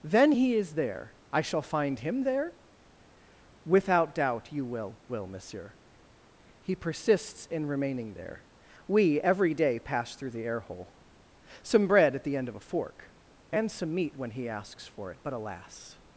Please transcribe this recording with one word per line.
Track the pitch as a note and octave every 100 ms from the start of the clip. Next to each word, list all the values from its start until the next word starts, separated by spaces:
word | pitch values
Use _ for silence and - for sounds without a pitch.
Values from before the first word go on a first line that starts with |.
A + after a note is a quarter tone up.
"Then | D#3 G#3 D4
he | B3+ B3+
is | A3+ F3+ D#3
there? | B2+ F2+ - - -
I | D3
shall | D3+ E3
find | C#3 D#3 C#3+ B2+
him | C#3 B3+
there?" | C4 C4 E4 - - _ - - - - - - - - D#3+
"Without | F#3+ F#3+ F3 D#3
doubt | D#3+ C3+ A#2 -
you | D3
will | B2 A#2+ G2+ A2 -
will, | A#2 F#2+
monsieur; | F#2+ - G#2 F#2+ - - - - - - _ - -
he | -
persists | F#3 E3+ D#3 - G3 - - -
in | D#3+ D3
remaining | C#3 C#3 C3 A2
there. | F2+ F2 - - - - - -
We | G#3 F#3 D3
every | E3+ F#3+ F3+
day | D3 D3 A#2
pass | - B2+ A#2+ -
through | C3+
the | A#2
air | A#2 A#2
hole | - F2+ F2+ - - - - - - -
some | - A3 G3
bread | G3+ D3+ C3
at |
the | D3
end | C#3 B2
of | G#2
a | -
fork, | E3+ F2 - - - - - -
and | D#3+ A3
some | - E3
meat | E3+ D#3+ C3+
when | A#2+
he | A#2 A#2+
asks | G#2+ G2+ -
for | - - F#2
it; | -
but | D3+
alas! | B2 G#2+ F2+ F#2+ - - - -